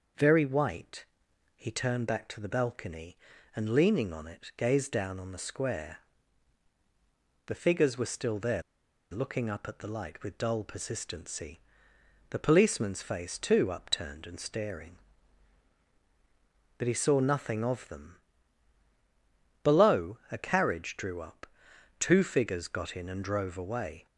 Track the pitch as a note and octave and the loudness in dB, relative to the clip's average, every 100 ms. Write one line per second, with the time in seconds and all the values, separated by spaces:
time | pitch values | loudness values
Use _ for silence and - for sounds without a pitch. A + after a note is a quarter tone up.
0 | _ - D3 D#3+ C#3+ C3+ C#3 E2+ - - | _ 4 6 6 4 2 0 -4 -12 -18
1 | - _ _ _ _ _ - - B2 B2 | -18 _ _ _ _ _ -8 -2 -2 0
2 | A2+ A2 - - G2+ B2+ B2 - - D#2+ | -2 -4 -6 -10 -4 0 0 -2 -10 -10
3 | E2+ - - - _ - A2 B2 F#3 G3+ | -12 -18 -20 -20 _ -6 2 6 6 4
4 | G2+ D#2+ D#2 E2+ - - A#2+ C#3 C3+ A#2 | 0 -4 -10 -14 -18 -2 2 2 2 -2
5 | F#2+ F#2+ F#2 F2+ - - C3 F2+ D#2 - | -2 -6 -8 -10 -10 -4 -2 -2 -8 -16
6 | _ _ _ _ _ _ _ _ _ _ | _ _ _ _ _ _ _ _ _ _
7 | _ _ _ _ - A2 F3 F3 D3 A#2+ | _ _ _ _ -10 0 2 6 4 2
8 | A2+ - A#2+ G#2 A#2 G2 - _ _ _ | -4 -2 -2 0 0 -2 -4 _ _ _
9 | _ G2+ C3 - A#2 G#2 - - G#2 G#2+ | _ -6 -4 -2 -2 -4 -8 -10 -8 -8
10 | E2+ - G#2 - A#2 A2+ G2+ - - A#2 | -8 -8 -10 -4 -2 -2 -4 -10 -8 -8
11 | - E2 - - D#2 D2 _ _ _ _ | -8 -10 -10 -10 -10 -14 _ _ _ _
12 | _ _ _ - - E3 G#3+ - G#2 F#2 | _ _ _ -4 6 6 6 2 -4 -6
13 | - G2 F2 - - A3 G#2+ E2+ - - | -6 -6 -6 -10 2 2 4 -2 -6 -6
14 | D#2 D2+ E2+ F2+ - A2+ G#2 E2+ D#2+ F2+ | -6 -10 -14 -12 -8 -6 -6 -8 -12 -20
15 | _ _ _ _ _ _ _ _ _ _ | _ _ _ _ _ _ _ _ _ _
16 | _ _ _ _ _ _ _ _ A#2+ A2+ | _ _ _ _ _ _ _ _ -2 2
17 | - C#3 C3 C#3+ - A2 A#2 B2+ - D2 | 4 4 4 2 0 -2 -2 -2 -6 -14
18 | D#2+ F2 _ _ _ _ _ _ _ _ | -14 -20 _ _ _ _ _ _ _ _
19 | _ _ _ _ _ _ D3 D#3 G#3+ A#2+ | _ _ _ _ _ _ 4 8 8 6
20 | E2+ A#2 - B2+ - F#3 D3+ E2 - - | 0 -10 -10 -10 0 2 2 0 -6 -8
21 | G2+ F2 D#2+ _ - _ - - - _ | -6 -6 -10 _ -20 _ -20 -20 -20 _
22 | - F#3+ F#3 C#3+ A2 F2+ - F#2 E2+ F2+ | 4 4 6 0 0 -4 -6 -6 -6 -8
23 | F2+ F#2+ F#2+ G#2 F#2+ F2 F2+ A#2+ F2 D#2+ | -6 -6 -2 -2 -2 -8 -6 -6 -6 -10
24 | _ | _